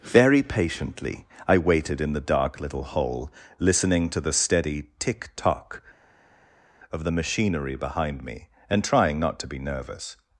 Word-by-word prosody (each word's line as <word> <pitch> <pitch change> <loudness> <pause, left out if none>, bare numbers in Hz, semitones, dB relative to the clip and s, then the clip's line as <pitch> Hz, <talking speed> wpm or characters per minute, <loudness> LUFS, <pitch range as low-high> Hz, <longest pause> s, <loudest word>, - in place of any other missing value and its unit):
"Very 135 +3 +7
patiently 85 -9 -4 0.2
I 95 - +7
waited 80 -3 +1
in 75 -1 -1
the 75 - -3
dark 65 0 0
little - - -7
hole, - - -4 0.3
listening 90 -2 +3
to 85 - -3
the - - -3
steady 75 -3 +2
'tick - - -4
tock!' - - -2 1.1
of 80 -1 -6
the 85 - -1
machinery 80 -4 -1
behind 75 -2 -4
me 65 -1 -13 0.2
and 100 0 +2
trying 75 -5 +4
not 80 -1 -1
to - - -5
be 70 +1 -10
nervous. 65 -2 -8
80 Hz, 150 wpm, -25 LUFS, 70-90 Hz, 1.1 s, Very